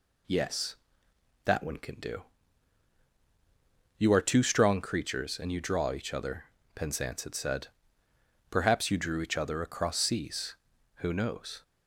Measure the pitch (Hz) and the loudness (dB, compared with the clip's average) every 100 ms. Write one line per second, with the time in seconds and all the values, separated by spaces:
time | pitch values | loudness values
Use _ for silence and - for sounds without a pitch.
0 | _ _ - 90 71 - - - _ _ | _ _ -2 0 0 -4 -6 -10 _ _
1 | _ _ _ _ - - 80 - - - | _ _ _ _ 0 0 0 -10 -10 -8
2 | - - - _ _ _ _ _ _ _ | -8 -8 -12 _ _ _ _ _ _ _
3 | _ _ _ _ _ _ _ _ _ _ | _ _ _ _ _ _ _ _ _ _
4 | 107 98 - 123 127 - 104 95 - 90 | 6 6 8 4 6 6 6 4 0 -4
5 | - 65 71 - 90 90 - 90 67 67 | -2 -6 -6 -6 -4 -4 -2 0 0 -2
6 | - 69 67 65 - _ _ - 78 - | -6 -6 -6 -8 -12 _ _ -8 -6 -4
7 | 65 62 - - - 69 - _ _ _ | -4 -6 -8 -6 -4 -4 -6 _ _ _
8 | _ _ _ _ _ 92 95 117 - 95 | _ _ _ _ _ 2 4 4 2 0
9 | 85 82 82 - 76 78 85 - 85 - | 0 -2 -2 -2 -2 -4 -6 -2 -2 0
10 | - 113 73 - - - _ _ _ - | 0 0 -2 -8 -10 -12 _ _ _ -6
11 | 87 87 110 - - - _ _ | -2 -2 -2 -4 -12 -16 _ _